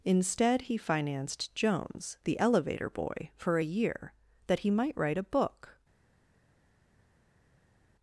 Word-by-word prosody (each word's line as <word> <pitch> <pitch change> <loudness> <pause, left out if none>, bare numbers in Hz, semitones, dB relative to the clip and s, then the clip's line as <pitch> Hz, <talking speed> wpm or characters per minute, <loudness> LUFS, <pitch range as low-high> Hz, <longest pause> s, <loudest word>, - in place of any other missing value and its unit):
Instead, 230 +7 +4
he 245 -3 -2
financed 145 -7 -2
Jones, 220 -2 -1
the - - -1
elevator - - +3
boy, - - -7
for 170 -2 +1
a 160 - +2
year 200 +9 -2 0.3
that 180 -2 +3
he 205 - +1
might 250 +7 +1
write 150 +2 0
a 190 - -1
book. 270 +8 -2
190 Hz, 120 wpm, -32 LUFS, 160-230 Hz, 0.3 s, Instead